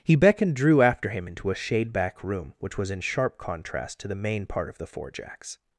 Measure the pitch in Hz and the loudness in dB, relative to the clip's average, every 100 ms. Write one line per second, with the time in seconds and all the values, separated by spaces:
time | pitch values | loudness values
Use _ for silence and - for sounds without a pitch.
0 | - 156 185 208 196 131 147 147 123 - | 4 6 6 6 0 2 4 8 6 4
1 | 107 101 90 107 95 92 - 113 113 107 | -4 -6 -8 -6 -4 -4 -2 0 0 -2
2 | 92 - 92 98 69 - 98 - 98 95 | -2 -4 -6 -6 -6 -10 -8 -4 -4 -4
3 | - - 131 - - 85 - 69 - - | -4 -2 -2 -4 -10 -8 -6 -8 -8 -10
4 | 101 98 107 107 95 - 82 - 82 - | -8 -6 -4 -4 -4 -4 -6 -8 -10 -10
5 | 71 - - - - - _ | -10 -12 -14 -16 -16 -18 _